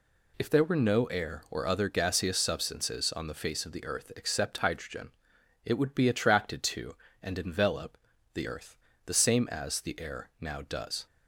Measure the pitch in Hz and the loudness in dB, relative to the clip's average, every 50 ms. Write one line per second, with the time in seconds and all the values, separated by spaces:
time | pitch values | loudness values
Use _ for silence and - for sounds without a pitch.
0 | _ _ _ _ _ _ _ - - - - 147 156 160 180 156 120 104 101 117 | _ _ _ _ _ _ _ -6 0 4 4 4 4 4 4 4 4 6 6 4
1 | 127 - 85 90 82 73 73 71 - - - 78 64 - 92 92 101 92 - 92 | 4 2 -2 -2 -2 -4 -6 -12 -14 -6 -6 -2 0 0 2 2 2 2 2 2
2 | 85 90 - - - 92 92 - - - 85 - - - - 78 - - - - | 2 2 2 2 0 2 0 0 0 0 0 -2 -2 -6 -4 -4 -4 -4 -4 -2
3 | - - - 82 80 78 73 - - 82 78 - - 80 78 80 - - - - | -2 -2 -2 -4 -6 -6 -8 -4 -4 -4 -4 -4 -6 -6 -10 -10 -6 -6 -6 -8
4 | - - - - - - - - 101 - - - - 87 85 - - - - - | -8 -12 -16 -8 -6 -2 0 0 0 -2 -2 0 0 0 0 -2 -8 -12 -12 -12
5 | 90 - _ _ _ _ _ _ _ _ _ _ _ 117 117 110 139 135 - - | -12 -14 _ _ _ _ _ _ _ _ _ _ _ 0 2 2 0 0 2 4
6 | 127 123 120 - - 117 107 104 - - - 71 - - - - 57 60 - _ | 4 4 4 4 6 6 6 6 4 0 -10 -4 -4 -4 -4 -4 -8 -10 -14 _
7 | - - _ _ - 95 92 90 85 90 82 98 101 98 82 65 65 - _ _ | -20 -20 _ _ -8 -6 -6 -4 -4 -4 2 2 2 2 2 -2 -8 -12 _ _
8 | _ _ _ _ _ _ _ - 76 - 62 - - - - _ _ _ _ _ | _ _ _ _ _ _ _ -6 -6 -6 -8 -10 -12 -18 -20 _ _ _ _ _
9 | _ - - - - - 113 123 117 - - 78 69 - - - - 85 73 - | _ -2 2 4 4 6 4 4 2 0 -4 -6 -4 -4 -6 -4 -4 -6 -8 -8
10 | 80 76 69 60 - _ _ _ 78 78 73 71 67 _ 78 67 55 - - - | -8 -8 -8 -10 -12 _ _ _ -8 -8 -8 -8 -8 _ -6 -6 -4 -6 -8 -8
11 | - _ _ _ _ | -8 _ _ _ _